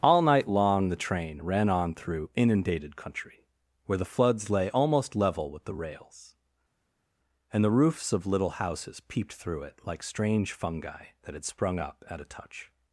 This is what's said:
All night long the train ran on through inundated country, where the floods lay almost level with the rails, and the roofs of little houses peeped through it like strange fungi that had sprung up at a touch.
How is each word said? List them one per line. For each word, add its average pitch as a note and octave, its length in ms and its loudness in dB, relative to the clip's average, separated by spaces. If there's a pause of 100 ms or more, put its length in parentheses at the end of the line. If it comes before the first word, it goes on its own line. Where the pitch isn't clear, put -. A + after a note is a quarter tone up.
All E3+ 200 6
night C#3+ 240 6
long G2+ 420 4
the F2 60 0
train D#2+ 480 -4
ran G2 260 2
on F2 240 2
through D#2+ 400 -6
inundated F#2 640 0
country, - 500 -14 (400)
where F#2+ 140 0
the F2+ 60 -2
floods A2+ 440 2
lay G2 220 2
almost C#3+ 440 0
level E2+ 360 0
with D2+ 140 -16
the G2+ 100 -8
rails, - 600 -12 (1160)
and G#2+ 120 4
the G#2 60 4
roofs D3 420 2
of F#2+ 120 0
little F#2+ 260 0
houses - 500 -6
peeped - 320 -6
through D#2 300 -8
it - 200 -16
like E2+ 180 -8
strange G#2+ 520 0
fungi D#2 540 -8 (180)
that - 100 -12
had D#2 100 -12
sprung F#2+ 360 -4
up D2 280 -10
at D#2+ 140 -12
a - 40 -14
touch. - 460 -18 (200)